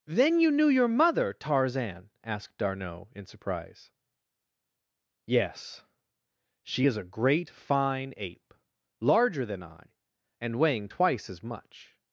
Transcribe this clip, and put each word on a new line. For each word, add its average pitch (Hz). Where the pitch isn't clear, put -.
"Then 277
you 330
knew 302
your 262
mother, 226
Tarzan?" 123
asked 107
D'Arnot, 95
in 101
surprise. 92
"Yes. -
She -
is 123
a 101
great, 131
fine 135
ape, -
larger 160
than 98
I, 80
and 117
weighing 123
twice 160
as 90
much." -